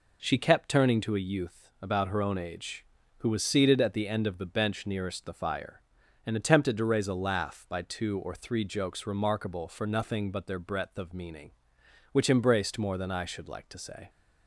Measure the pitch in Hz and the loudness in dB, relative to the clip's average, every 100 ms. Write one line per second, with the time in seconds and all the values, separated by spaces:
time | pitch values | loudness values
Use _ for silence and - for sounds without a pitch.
0 | _ _ - 127 - 160 - 143 131 113 | _ _ 0 2 6 4 4 4 6 4
1 | 104 101 92 98 85 - - _ 98 101 | 2 -2 -2 -4 -6 -10 -20 _ -2 0
2 | 98 104 101 95 85 87 - - _ _ | 0 0 0 -2 -4 -10 -12 -12 _ _
3 | _ _ 120 107 - 147 139 131 113 110 | _ _ -2 0 2 6 6 6 4 0
4 | 104 110 107 90 90 110 107 98 104 95 | -2 0 -2 -4 -4 0 0 -2 -4 -4
5 | 92 - - - 82 73 - - _ _ | -4 -8 -12 -6 -4 -4 -8 -18 _ _
6 | _ _ - 110 - 160 135 107 113 110 | _ _ -4 -4 4 4 4 0 2 2
7 | 98 92 95 95 76 - - 90 87 - | 0 -2 0 -2 -4 -10 -8 -8 -8 -4
8 | 110 98 87 104 - 117 104 104 92 - | -2 -2 -6 -10 -4 -2 -2 -4 -4 -6
9 | - 101 104 107 101 87 82 - 107 110 | -6 0 0 0 -4 -8 -10 -6 -2 -2
10 | - 110 101 95 90 92 85 98 92 - | -2 -2 -2 -4 -6 -8 -4 -4 -4 -8
11 | 87 90 87 78 73 _ _ _ _ - | -10 -10 -10 -14 -18 _ _ _ _ -20
12 | _ 139 - 127 123 113 98 - 104 92 | _ 0 4 6 6 6 4 -2 -2 -2
13 | 95 92 87 - 82 62 - 92 - - | -2 -4 -6 -10 -12 -14 -14 -16 -14 -14
14 | - _ _ _ | -18 _ _ _